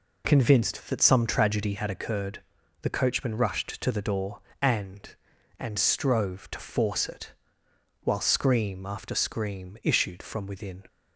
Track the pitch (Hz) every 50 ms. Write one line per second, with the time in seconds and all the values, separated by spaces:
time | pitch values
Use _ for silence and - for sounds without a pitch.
0 | _ _ _ _ - - 151 143 123 110 139 123 110 - - - - - 131 -
1 | - - 139 120 117 110 - - 113 107 107 104 104 104 101 - 110 101 95 -
2 | - - 110 101 98 98 95 - _ _ _ _ _ _ _ _ - 120 - -
3 | 135 127 120 - - 120 110 110 123 98 - - - - - - - 131 107 104
4 | 101 - 101 98 95 98 101 - _ _ - _ - 135 117 107 98 95 95 101
5 | - - - _ _ _ _ _ _ _ - - 131 117 104 - - - - -
6 | - 135 123 110 104 95 90 95 - - - - - - - - 113 104 98 -
7 | - - - - - - - _ _ _ _ _ _ _ _ _ _ _ _ _
8 | _ 135 104 104 - - - - - 135 127 117 107 101 92 95 95 95 101 101
9 | - - 110 - - - - 117 107 104 98 95 92 90 98 110 - 165 - -
10 | - - 90 87 - - - 110 98 95 101 - - 95 90 95 - - _ _
11 | _ _ _